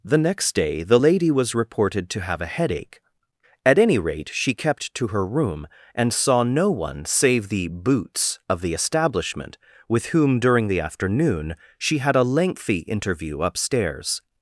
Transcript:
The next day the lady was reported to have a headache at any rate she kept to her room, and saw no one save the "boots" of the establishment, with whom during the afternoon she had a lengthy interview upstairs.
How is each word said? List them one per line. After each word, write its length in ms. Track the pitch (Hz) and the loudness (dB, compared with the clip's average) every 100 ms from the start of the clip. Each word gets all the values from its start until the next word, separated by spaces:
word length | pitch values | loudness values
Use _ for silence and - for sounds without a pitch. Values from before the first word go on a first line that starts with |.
The 140 | - 151 | 2 2
next 380 | 156 196 - | 2 -2 -4
day 260 | - 78 76 | -2 -2 -4
the 180 | 85 120 | 2 4
lady 320 | 143 185 170 | 4 2 2
was 260 | 135 123 | 0 0
reported 540 | 117 113 - 98 101 90 | -2 -4 0 0 0 -6
to 100 | 107 | -8
have 200 | 90 82 | -6 -6
a 120 | 85 | -6
headache 480 | - 165 78 - - _ _ _ _ _ _ | -4 -2 -4 -8 -20 _ _ _ _ _ _
at 120 | 131 147 | 4 6
any 220 | 226 123 | 6 4
rate 320 | 80 78 - | 0 -4 -8
she 220 | - - | -4 -4
kept 400 | 117 156 - - | -2 -2 -4 -8
to 140 | - 113 | -6 -2
her 180 | 104 95 | -2 -2
room, 400 | 135 123 76 73 - - | 0 -2 -4 -10 -18 -12
and 200 | - 120 | -2 0
saw 300 | - - 123 | 0 2 4
no 260 | 120 139 202 | 4 2 0
one 340 | 135 76 71 | 0 -4 -6
save 440 | 76 - 135 123 101 | -4 2 4 2 0
the 180 | 104 85 | -2 -2
"boots" 720 | 87 98 135 - - - - - | -2 0 0 0 -4 -4 -6 -4
of 120 | 87 | -2
the 120 | 87 | -2
establishment, 840 | 80 - 160 160 95 - 76 67 - _ - _ | -2 -2 0 0 -2 -4 -8 -12 -16 _ -20 _
with 180 | 113 - | -2 2
whom 240 | 165 143 123 | 2 4 4
during 300 | 123 120 107 | 4 2 2
the 120 | 92 | -2
afternoon 760 | 78 - 95 117 160 85 78 80 - _ | -2 -4 -2 0 0 0 -4 -10 -16 _
she 220 | - 151 | -4 0
had 180 | 139 135 | 2 2
a 60 | |
lengthy 560 | 127 143 185 - - 92 | 2 2 0 -2 -2 -4
interview 600 | - 107 101 85 80 73 | -2 -4 -2 -4 -4 -4
upstairs. 800 | 85 - - 127 90 65 - - _ _ | -4 -2 -2 0 0 -4 -8 -8 _ _